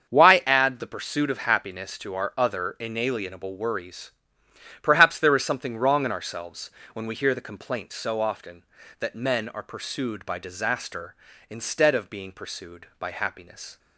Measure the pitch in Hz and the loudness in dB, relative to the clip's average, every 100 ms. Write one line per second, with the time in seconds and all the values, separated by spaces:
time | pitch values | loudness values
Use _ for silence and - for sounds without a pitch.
0 | _ 127 175 190 131 135 135 123 113 104 | _ 8 8 8 6 4 4 0 -10 -10
1 | - 143 143 123 - 110 98 90 95 - | -6 -2 -2 -2 0 0 0 -10 -12 -10
2 | 104 92 98 - 123 95 92 - 113 113 | -8 -4 -4 0 0 0 -6 -6 -8 -2
3 | 127 120 92 90 95 95 113 104 90 - | -2 -2 -6 -8 -10 -6 -4 -4 -8 -16
4 | - _ _ _ _ _ - - - 151 | -18 _ _ _ _ _ -20 -4 4 8
5 | 165 - 156 135 - 135 131 113 131 143 | 8 8 4 4 2 -4 -4 0 2 4
6 | 131 95 - 87 87 - - - - 113 | 0 -4 -6 -8 -10 -12 -16 -18 -12 -8
7 | 113 113 139 123 - 101 - 123 90 - | -6 0 0 0 -6 -16 -6 -8 -6 -8
8 | 120 110 107 101 87 87 _ _ - - | -4 -2 -2 -4 -12 -18 _ _ -20 -8
9 | 113 113 131 120 110 107 - 110 - - | -8 -4 -2 -2 -4 -10 -10 -12 -8 -4
10 | 123 104 - 90 90 90 110 123 - 90 | -4 -6 -6 -8 -8 -4 -2 -2 -6 -10
11 | 87 _ - - _ 110 - - 151 127 | -12 _ -20 -20 _ -10 -8 4 4 4
12 | 98 101 95 92 98 - 87 85 - _ | -4 -10 -12 -12 -12 -12 -14 -16 -20 _
13 | 90 90 98 - 85 - - - _ | -8 -4 -6 -6 -20 -18 -18 -18 _